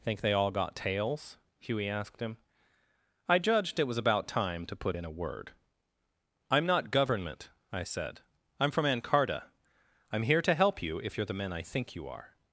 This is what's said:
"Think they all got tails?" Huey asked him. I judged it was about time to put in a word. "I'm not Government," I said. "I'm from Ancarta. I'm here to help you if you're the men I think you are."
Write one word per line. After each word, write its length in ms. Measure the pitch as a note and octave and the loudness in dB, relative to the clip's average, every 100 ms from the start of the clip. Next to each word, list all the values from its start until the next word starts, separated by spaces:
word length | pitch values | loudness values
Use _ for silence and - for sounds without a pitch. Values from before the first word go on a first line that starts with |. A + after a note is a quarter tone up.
"Think 200 | - G#2 | -2 0
they 120 | G#2+ | 2
all 180 | G2+ G2+ | 4 4
got 240 | G2 F2 | 2 -2
tails?" 640 | - G2+ G2 A2 D3 - - _ _ | -2 -2 0 -2 -4 -8 -20 _ _
Huey 280 | - A2 G2+ | -4 -2 -2
asked 340 | G#2 G#2 - | -4 -6 -6
him. 160 | A2+ A2+ _ _ _ _ _ _ _ _ - | -6 -6 _ _ _ _ _ _ _ _ 0
I 100 | F3+ | 2
judged 400 | G#3+ A3+ F3+ - | 4 2 0 -2
it 80 | C#3 | 0
was 100 | A#2 | 2
about 300 | A2+ G#2 - | 4 2 2
time 380 | B2 F#2+ E2+ | 0 0 -2
to 100 | E2+ | -6
put 220 | - G2 | -4 -2
in 100 | F2 | -2
a 60 | E2+ | -6
word. 420 | D#2+ E2 A1 - - _ _ _ _ _ _ _ _ _ | -6 -6 -6 -12 -20 _ _ _ _ _ _ _ _ _
"I'm 160 | C3+ | 2
not 260 | E3+ F3 A2+ | 4 0 2
Government," 580 | C#3 C3+ A2 E2+ - - _ _ | 2 2 0 -2 -8 -16 _ _
I 120 | F#2+ | -6
said. 380 | E2+ - D2 - _ _ _ _ | -4 -4 -6 -8 _ _ _ _
"I'm 120 | C#3+ | 0
from 140 | D#3+ | 2
Ancarta. 600 | D3 B2 - C#3+ B2+ D#2 - _ _ _ _ _ _ | 0 0 2 2 2 -2 -8 _ _ _ _ _ _
I'm 120 | G#2+ | -2
here 180 | A2+ D#3+ | 4 4
to 140 | E3 | 4
help 260 | D#3 G3+ - | 4 4 2
you 180 | E2 D#2+ | -4 -2
if 180 | A2 - | -4 -4
you're 100 | G2+ | -2
the 60 | |
men 200 | G2 G2 | -2 -4
I 80 | E2+ | -4
think 340 | E2+ C3+ A#2+ | -4 -4 -4
you 120 | E2+ C2+ | -8 -10
are." 280 | A#1+ - _ _ | -12 -14 _ _